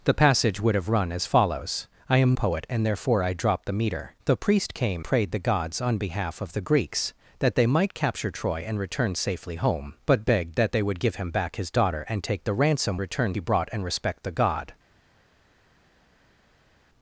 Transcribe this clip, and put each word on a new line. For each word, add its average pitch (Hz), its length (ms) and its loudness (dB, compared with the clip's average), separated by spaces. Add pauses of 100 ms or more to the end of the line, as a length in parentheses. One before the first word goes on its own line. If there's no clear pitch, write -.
The - 120 4
passage 135 440 4
would 107 140 4
have 95 160 0
run 101 220 2
as 90 160 -4
follows 85 580 0 (240)
(I 131 80 4
am 127 160 4
poet, 85 360 0
and 117 160 -2
therefore 107 380 2
I 92 120 0
drop 92 320 0
the 95 60 -2
metre), 101 520 -4
'The 127 140 4
priest - 360 0
came 90 320 -2
prayed 110 300 0
the 95 100 -4
gods 87 380 0
on 123 160 0
behalf 92 440 -4
of 98 120 -6
the 107 80 -2
Greeks - 520 0 (260)
that 127 180 2
they 117 100 4
might 160 260 2
capture 113 380 -4
Troy 85 340 -4
and 107 140 -4
return 98 360 -2
safely 87 420 -4
home, 80 380 -2 (100)
but 117 200 2
begged 85 300 2
that 113 160 2
they 110 120 0
would 98 180 -2
give 113 160 0
him 87 140 -4
back 87 260 -2
his 92 120 -6
daughter, 90 380 2
and 107 160 -4
take - 220 -4
the 104 80 0
ransom 127 460 0
return 98 360 -2
he 95 100 -2
brought, 90 320 0
and 107 100 -4
respect - 400 -4
the 92 80 -4
God. 82 420 -2 (2250)